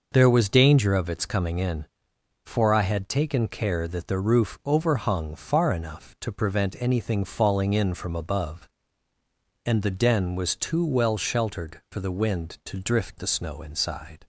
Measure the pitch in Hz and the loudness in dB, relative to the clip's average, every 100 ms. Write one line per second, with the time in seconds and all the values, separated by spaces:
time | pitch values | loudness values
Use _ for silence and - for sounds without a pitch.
0 | _ 131 127 120 104 127 135 143 101 98 | _ 4 6 6 4 6 8 6 4 2
1 | 87 82 - 101 85 85 92 80 78 _ | 0 -6 -2 -2 0 -2 -2 -4 -8 _
2 | _ _ _ _ - - 110 107 98 104 | _ _ _ _ -6 0 2 2 2 -2
3 | 98 135 151 123 110 - 107 85 82 87 | -2 -2 0 0 -2 -2 -2 -2 -2 -6
4 | - 95 101 120 107 - - 151 165 131 | -4 -2 2 2 2 -4 -2 0 2 0
5 | - 90 78 78 - 151 170 87 82 78 | 0 -2 -4 -10 -2 0 2 -2 -4 -12
6 | - - - - 104 101 98 - 123 123 | -18 -10 -10 -2 -2 0 -2 -2 0 0
7 | - 104 95 - 107 98 98 104 98 87 | 0 -2 -2 0 2 2 2 2 0 -2
8 | 90 82 80 98 80 80 - _ _ _ | -4 -6 -2 -2 -2 -10 -18 _ _ _
9 | _ _ _ _ _ _ - 113 101 92 | _ _ _ _ _ _ -2 0 0 2
10 | 120 110 90 90 90 - - 165 165 127 | 2 2 0 -2 -4 -4 -4 -2 0 0
11 | 117 110 - 120 113 - 80 - _ 107 | 0 -2 -2 -2 -2 -4 -10 -12 _ -6
12 | 95 92 110 92 82 - - 98 92 120 | -4 -2 0 0 -4 -12 -10 -8 -2 -2
13 | - - 98 - 80 73 76 76 - - | -2 -8 -6 -4 -6 -8 -10 -6 -6 -6
14 | 67 78 | -12 -18